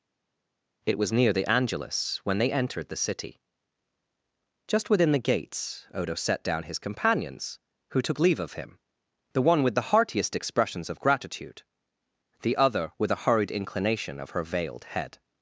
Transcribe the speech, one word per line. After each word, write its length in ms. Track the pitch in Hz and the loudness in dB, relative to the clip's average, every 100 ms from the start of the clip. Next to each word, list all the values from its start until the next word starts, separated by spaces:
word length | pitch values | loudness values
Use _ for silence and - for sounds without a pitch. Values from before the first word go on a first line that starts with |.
| _ _ _ _ _ _ _ _ | _ _ _ _ _ _ _ _
It 140 | - 101 | -2 0
was 140 | 98 | 2
near 180 | 113 120 | 4 4
the 180 | 92 92 | 4 2
angelus 680 | 120 127 80 60 - - - | 2 2 -4 -6 -6 -6 -6
when 140 | - 98 | -2 0
they 120 | 123 | 0
entered 380 | 123 127 - 76 | 0 -2 -4 -8
the 80 | 80 | -6
city. 400 | - 98 - - _ _ _ _ _ _ _ _ _ _ _ _ - | -4 -4 -10 -14 _ _ _ _ _ _ _ _ _ _ _ _ -2
Just 220 | 214 - | -2 2
within 240 | 196 165 | 4 4
the 60 | 143 | 4
gates 680 | 123 104 - - - - - | 2 0 -2 -10 -10 -12 -8
Odo 220 | 95 82 | -4 -4
set 280 | 82 - 98 | -2 -2 -2
down 200 | - 80 | -2 -4
his 160 | 82 82 | -4 -8
companions, 800 | - 107 226 202 76 65 - - _ _ _ | -8 -2 0 0 -4 -8 -12 -14 _ _ _
who 120 | 135 | -2
took 180 | 120 147 | 0 2
leave 220 | 180 120 | 2 2
of 120 | 80 | -2
him, 260 | - 60 - _ _ _ _ _ | -8 -12 -16 _ _ _ _ _
the 80 | 135 | 2
one 220 | 135 165 | 4 6
with 120 | 127 | 4
the 160 | 117 - | 2 4
heartiest 420 | 214 226 101 - | 4 4 0 -2
expressions 540 | - - - 113 90 85 | -4 0 0 0 -2 -8
of 100 | 82 | -2
gratitude, 640 | 139 139 - - 71 - _ _ _ _ _ _ _ _ | 0 0 -2 -12 -14 -16 _ _ _ _ _ _ _ _
the 160 | 117 120 | -2 2
other 340 | 135 101 80 _ | 2 2 -4 _
with 120 | 104 | -2
a 120 | 98 | 0
hurried 280 | - 113 101 | 2 2 2
inclination 680 | 101 92 98 101 113 - 69 | -2 -4 0 0 0 -4 -8
of 120 | 69 | -6
her 120 | 90 | -6
veiled 420 | 82 87 80 60 | -2 -2 -2 -6
head. 340 | - 92 65 - _ _ | -8 -6 -6 -12 _ _